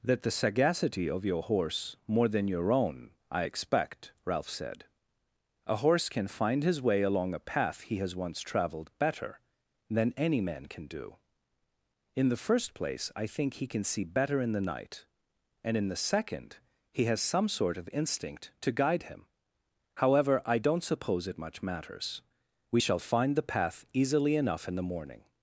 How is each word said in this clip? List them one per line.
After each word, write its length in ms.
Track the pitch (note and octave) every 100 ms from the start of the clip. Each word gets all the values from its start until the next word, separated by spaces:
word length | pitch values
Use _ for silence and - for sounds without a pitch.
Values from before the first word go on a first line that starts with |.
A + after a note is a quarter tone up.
"That 200 | B2 B2
the 80 | A#2
sagacity 760 | - A2+ G#2 C#3+ F3 D3 F#2+ E2
of 180 | F2+
your 180 | G2 F2
horse 520 | - G2+ D#2+ - - - -
more 200 | A2 A#2
than 200 | G#2 G2
your 240 | F2 F2+
own, 400 | C3 G2+ B1+ A#1+ _ _
I 140 | F2+
expect," 720 | D#2+ - - A#2 - - - _
Ralph 260 | - E2 -
said. 360 | - C2+ - - _ _ _ _ _ _ _ -
"A 120 | G#2
horse 300 | D3 E3+ -
can 200 | - G2+
find 360 | - G#2+ C#3
his 180 | D#3+ D#3+
way 200 | B2+ G2+
along 320 | G2 G2 F#2
a 60 | E2+
path 420 | - D3 G2+ -
he 160 | - G2+
has 180 | F#2+ F2+
once 240 | F2+ E2
traveled 520 | - A2 E2+ D#2+ D#2+ _
better 440 | D#3 - - - _ _ _ _ _
than 240 | A2 A2+ -
any 240 | E3 C#3
man 280 | F#2 C#2+ C2+
can 200 | - D2
do. 300 | D2+ G1+ - _ _ _ _ _ _ _ _ _ -
In 140 | C3
the 100 | A#2+
first 340 | - A#3+ -
place, 380 | - D2 B1+ -
I 120 | - G#2+
think 300 | - C#3 -
he 120 | C3
can 160 | A2+
see 220 | G2+ - F2
better 340 | G#2+ C#3 C#3+
in 140 | A#2+
the 120 | G#2+ F#2+
night; 400 | C2 G1+ - - _ _ _ _ _ A2+
and 100 | A2+
in 140 | G2+
the 140 | F2
second, 560 | - G3+ A3+ D2 A1+ - _ _ _
he 100 | -
has 160 | A#2 A2
some 300 | - F3+ G#3
sort 260 | - F#2 E2+
of 140 | F2
instinct 600 | C#3+ D#3+ - D#2+ D2 - _
to 100 | -
guide 320 | A#2 C#3+ F3
him. 220 | - - - _ _ _ _ _ _ -
However, 460 | C3 C#3 C#3 C3+ -
I 140 | A#2
don't 260 | C#3 E3+
suppose 440 | - - - F2+ F2+
it 120 | E2
much 240 | D#2+ -
matters; 580 | F#2+ E2+ - - - - _ _ _ _ _
we 120 | A#2+
shall 180 | - F2+
find 380 | - A#2 C3 C#3+
the 120 | -
path 380 | G#2+ E2+ - -
easily 400 | C3 C3 D3 D3
enough 340 | D3+ B2+ D#2+ -
in 60 |
the 160 | F2+ F2+
morning. 360 | F2 C#2+ A1+ _ _